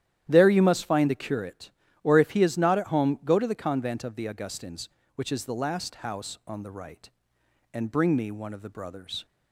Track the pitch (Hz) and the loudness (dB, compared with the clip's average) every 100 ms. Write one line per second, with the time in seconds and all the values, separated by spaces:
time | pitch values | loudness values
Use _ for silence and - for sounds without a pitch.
0 | _ _ - 156 196 196 190 170 - 151 | _ _ 4 8 8 6 4 2 0 2
1 | 143 135 - 131 92 _ - _ _ _ | 2 0 -4 -6 -6 _ -20 _ _ _
2 | 151 156 147 208 180 175 170 190 190 156 | 4 4 4 2 0 2 2 2 0 0
3 | 139 143 143 180 233 220 160 135 123 117 | 0 -2 0 0 0 -4 -4 -2 -4 -6
4 | 123 110 107 104 98 - 92 85 - _ | -8 -8 -10 -8 -12 -10 -12 -14 -16 _
5 | _ - - 131 - 117 139 175 - - | _ -10 -6 -6 -6 -6 -4 -6 -10 -12
6 | 120 101 - - - 107 101 98 85 80 | -10 -10 -12 -16 -14 -12 -12 -14 -16 -18
7 | - _ _ _ _ _ _ 117 110 143 | -20 _ _ _ _ _ _ -6 -2 0
8 | 170 139 107 104 107 101 104 101 92 95 | 2 2 -2 -8 -12 -12 -14 -12 -12 -14
9 | 92 92 - _ _ | -14 -14 -14 _ _